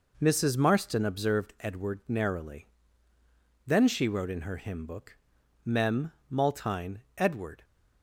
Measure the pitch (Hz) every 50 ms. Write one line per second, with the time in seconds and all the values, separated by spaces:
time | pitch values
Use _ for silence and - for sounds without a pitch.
0 | _ _ _ - 151 156 151 - - 143 123 127 143 156 196 196 - - - 113
1 | 107 104 92 98 104 110 107 107 95 - - _ - 107 90 90 98 101 101 101
2 | _ - 117 110 110 101 92 85 80 76 71 76 - _ _ _ _ _ _ _
3 | _ _ _ _ _ _ _ _ _ _ _ _ _ 123 151 202 254 247 - -
4 | 135 113 101 101 92 90 95 87 80 101 92 85 - 110 92 85 80 80 85 101
5 | _ - - _ _ _ _ _ _ _ _ _ _ 120 117 117 113 110 110 123
6 | 151 160 _ _ _ _ 131 131 139 143 143 - - 113 101 90 87 90 98 104
7 | - _ _ - 185 196 156 107 92 78 78 - - _ _ _ _ _ _ _